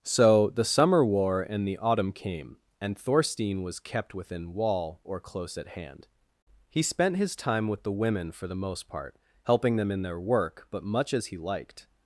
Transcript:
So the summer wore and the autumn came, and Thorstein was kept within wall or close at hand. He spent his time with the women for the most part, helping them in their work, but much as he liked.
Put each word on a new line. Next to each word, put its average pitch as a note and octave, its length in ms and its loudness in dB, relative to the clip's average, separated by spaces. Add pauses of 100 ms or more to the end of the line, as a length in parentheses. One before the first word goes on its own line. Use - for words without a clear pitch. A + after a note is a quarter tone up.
So A2 460 6
the A2+ 160 0
summer D#3+ 400 4
wore F#2+ 360 2
and G2+ 260 -2
the F#2+ 100 -2
autumn G#2+ 340 2
came, E2 460 -8 (220)
and G2+ 180 -4
Thorstein A2+ 640 0
was F2+ 180 -8
kept - 340 -6
within F2 400 -8
wall F#2 500 -2
or F#2 160 -8
close - 380 -8
at - 120 -10
hand. C#2+ 380 -14 (640)
He D#3+ 120 0
spent F3+ 360 0
his G3 180 -2
time A2 320 0
with G#2 160 -2
the G#2 80 -2
women G2+ 400 0
for F#2 160 -10
the F2+ 80 -6
most F#2+ 320 -6
part, C#2+ 300 -10 (260)
helping A#2+ 320 4
them G#2 160 0
in G2 100 -2
their F2 180 -6
work, F#2+ 520 -2
but F2+ 120 -6
much A2 300 -2
as A#2+ 140 -2
he F#2+ 100 -10
liked. E2 500 -8 (180)